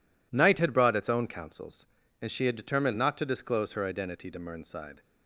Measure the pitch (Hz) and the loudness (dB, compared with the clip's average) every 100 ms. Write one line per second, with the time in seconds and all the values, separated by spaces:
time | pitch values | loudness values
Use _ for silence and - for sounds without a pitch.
0 | _ _ _ 123 175 190 160 120 123 107 | _ _ _ 4 6 6 2 6 6 4
1 | - 120 117 - 80 - 80 - - _ | 0 0 -2 -6 -12 -12 -14 -16 -20 _
2 | _ _ 113 - 127 117 - 139 139 107 | _ _ -8 0 0 0 -2 0 0 2
3 | 135 - 143 127 - 117 104 107 98 92 | 0 0 -4 -4 0 -2 0 -2 -2 -2
4 | 92 87 92 87 85 82 78 82 76 71 | -6 -6 -10 -10 -10 -10 -10 -12 -12 -18
5 | _ _ | _ _